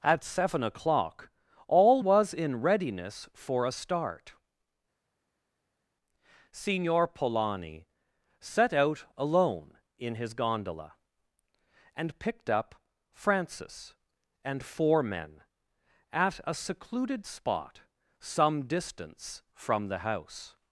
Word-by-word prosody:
At - - +5
seven - - -1
o'clock - - -1 0.4
all 235 +9 +8
was 200 -2 +5
in 145 -8 -3
readiness 115 - -1
for 125 -2 -2
a 125 - -1
start. 170 +4 -5 2.2
Signor 170 -4 +1
Polani 100 - -3 0.5
set 230 +3 +2
out 145 +2 +2
alone 145 - +1 0.2
in 120 -2 -6
his 115 -1 -7
gondola, 105 - -3 1.0
and 160 0 -5
picked 230 +1 -5
up - - 0 0.3
Francis, 195 -6 -2 0.5
and 135 -1 -5
four 155 +3 +3
men, 80 - -7 0.7
at 180 +1 +2
a 170 - -2
secluded 240 - -5
spot - - -5 0.4
some 150 -3 +2
distance 125 - -7
from 105 -1 -2
the 95 -1 -4
house. 105 -7 -7
150 Hz, 100 wpm, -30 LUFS, 110-180 Hz, 2.2 s, all